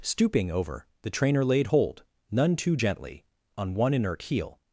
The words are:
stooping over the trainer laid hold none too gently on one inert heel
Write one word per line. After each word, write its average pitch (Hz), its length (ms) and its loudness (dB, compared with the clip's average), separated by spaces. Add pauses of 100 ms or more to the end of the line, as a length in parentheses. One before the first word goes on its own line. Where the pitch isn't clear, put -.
stooping 131 460 0
over 80 380 -4 (160)
the - 80 -4
trainer 139 340 2
laid 131 220 2
hold 120 380 0 (280)
none 151 240 2
too 165 220 0
gently 82 520 -4 (300)
on 95 200 -4
one 127 180 2
inert 101 300 -2
heel 90 340 -4 (160)